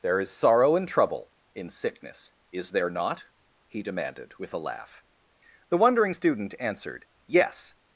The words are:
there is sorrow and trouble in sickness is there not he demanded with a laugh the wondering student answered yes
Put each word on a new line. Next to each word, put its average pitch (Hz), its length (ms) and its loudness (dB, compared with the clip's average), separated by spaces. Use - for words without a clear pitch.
there 92 180 2
is 95 120 -2
sorrow 127 440 4
and 175 120 -2
trouble 82 440 0
in 90 160 -10
sickness - 640 -8
is 90 200 -8
there 92 180 0
not 87 380 -4
he 107 160 -8
demanded 69 540 -6
with 92 160 -10
a 92 40 -6
laugh 60 460 -10
the 175 80 2
wondering 220 360 4
student 117 480 0
answered 98 480 -6
yes - 500 0